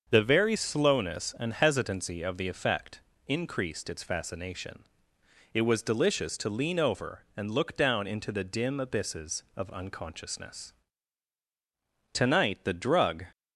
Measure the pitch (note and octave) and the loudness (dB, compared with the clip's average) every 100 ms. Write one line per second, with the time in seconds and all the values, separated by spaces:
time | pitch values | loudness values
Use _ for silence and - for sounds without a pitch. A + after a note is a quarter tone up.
0 | _ A2+ G#2+ D#3 G#3+ A3 - D3 D3 C3+ | _ 6 8 6 6 0 -2 2 4 4
1 | F2+ D#2+ - - A#2 - D#3 C3+ A2 F#2+ | 0 -4 -8 -6 -6 4 4 4 0 -4
2 | - E2+ F2 F2+ F#2 - A#2+ E2 - - | -4 -4 -4 -2 -4 -2 0 0 -2 -20
3 | _ _ - D3+ E3+ - F2+ D#2 - F2 | _ _ -6 -4 -2 -4 -4 -6 -8 -10
4 | - F2 - E2 F2+ F2+ - - _ _ | -4 -4 -4 -8 -8 -8 -10 -12 _ _
5 | _ _ _ - _ A2 A#2 A2+ - A2+ | _ _ _ -20 _ 2 4 4 2 2
6 | F#3 - E2 - A2 G#2+ D3+ F3 C#3+ F#2+ | 2 2 -4 -4 -4 -2 -2 0 0 0
7 | D#2+ - _ - G#2 A#2 E3 - C#3 A2+ | -6 -12 _ -8 -2 -2 -2 2 2 2
8 | G2 G#2+ - G2+ F#2 A2+ B2 C#3 C3 A2 | -2 -4 -4 -4 -2 -2 -2 -2 -2 -2
9 | - E2 D#2 - _ - F#2 F2+ F#2 - | -2 -8 -8 -10 _ -8 -8 -6 -8 -8
10 | E2 - - - - - - _ _ _ | -10 -10 -10 -10 -10 -14 -16 _ _ _
11 | _ _ _ _ _ _ _ _ _ _ | _ _ _ _ _ _ _ _ _ _
12 | _ - B2+ E3+ C3 F#2 - F2 A#2 E3+ | _ 0 4 4 2 0 -4 -2 2 4
13 | F#2+ E2 F2+ _ _ | 4 0 -12 _ _